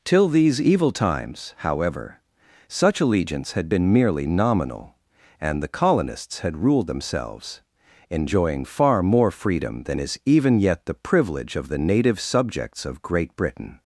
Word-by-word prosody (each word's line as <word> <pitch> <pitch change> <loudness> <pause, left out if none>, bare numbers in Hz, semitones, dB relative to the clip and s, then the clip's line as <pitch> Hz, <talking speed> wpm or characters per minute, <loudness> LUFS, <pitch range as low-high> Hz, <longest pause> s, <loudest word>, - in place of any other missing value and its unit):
Till 190 +2 +5
these 155 -3 +4
evil 160 -2 +4
times, 100 -11 -4
however, - - -4 0.5
such 190 +2 +2
allegiance 90 - -1
had 80 - -4
been 95 0 +2
merely 110 - +3
nominal, 90 - -1 0.4
and 75 -1 -3
the 75 - -5
colonists - - -1
had 80 +1 -6
ruled 135 -2 +3
themselves, 70 +1 -7 0.5
enjoying 80 -3 -1
far 135 - +2
more 115 +6 +4
freedom 85 - -4
than - - -4
is 70 - -5
even 135 -4 +5
yet 95 -4 +1
the - - -5
privilege - - -1
of - - -5
the 75 - -5
native 105 - +2
subjects 125 -3 -2
of 65 +2 -10
Great 85 -2 -3
Britain. - - -6
100 Hz, 145 wpm, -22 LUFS, 80-130 Hz, 0.5 s, Till